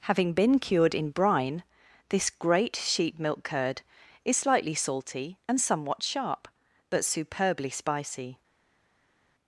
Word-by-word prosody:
Having 190 Hz, -4 st, +2 dB
been 220 Hz, +10 st, +6 dB
cured 170 Hz, -10 st, +3 dB
in 150 Hz, -1 st, -2 dB
brine, 170 Hz, -3 st, +1 dB, 0.5 s
this 195 Hz, -1 st, +2 dB
great 175 Hz, +7 st, +2 dB
sheep 165 Hz, -2 st, 0 dB
milk 150 Hz, -1 st, -3 dB
curd 135 Hz, -3 st, -3 dB, 0.4 s
is 245 Hz, -, +3 dB
slightly 255 Hz, -, +3 dB
salty 135 Hz, +3 st, -4 dB
and 255 Hz, +2 st, +2 dB
somewhat 160 Hz, -, 0 dB
sharp, -, -, -2 dB, 0.4 s
but -, -, +1 dB
superbly 160 Hz, -3 st, -1 dB
spicy. 135 Hz, -3 st, -5 dB
165 Hz, 120 wpm, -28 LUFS, 145-195 Hz, 0.5 s, been